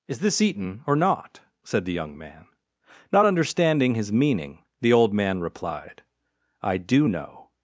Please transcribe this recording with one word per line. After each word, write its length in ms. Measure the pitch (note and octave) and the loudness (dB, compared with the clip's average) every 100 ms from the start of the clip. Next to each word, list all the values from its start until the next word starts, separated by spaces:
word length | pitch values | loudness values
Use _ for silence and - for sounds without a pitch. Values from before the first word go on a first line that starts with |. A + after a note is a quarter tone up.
| - | -10
"Is 120 | A#2+ | -2
this 220 | G3 - | -2 2
eaten 420 | G#3+ G#2 F#2 G#2 - | 0 0 -8 -6 -2
or 80 | |
not?" 460 | D3 F#3 E3+ - - _ _ | 0 2 -2 -6 -20 _ _
said 220 | - A2 | -4 -4
the 80 | F2+ | -2
young 240 | E2+ D#2 D2 | -4 -6 -10
man. 280 | D#2 D2+ - _ _ _ _ - _ | -16 -18 -20 _ _ _ _ -20 _
Not 160 | G3 | 2
understanding 680 | G#3 F3+ D#3 - E3 D#3 B2+ | 4 2 0 2 2 4 2
his 180 | A2+ G2+ | 0 0
meaning, 500 | A2 D3 G#2 C#2+ D2 _ _ | 0 2 0 -4 -14 _ _
the 120 | A#2 | 4
old 200 | A#2 A2+ | 4 4
man 280 | G#2 G2 F#2+ | 2 -2 -2
replied, 640 | E2 - F2+ D2+ D#2+ - _ _ _ _ _ _ | -6 -6 -8 -8 -12 -20 _ _ _ _ _ _
"I 140 | G#2 F#2+ | -4 -4
do 320 | F2+ C3 D3+ | 0 2 2
know." 420 | E2+ C#2+ - - _ | -2 -8 -18 -20 _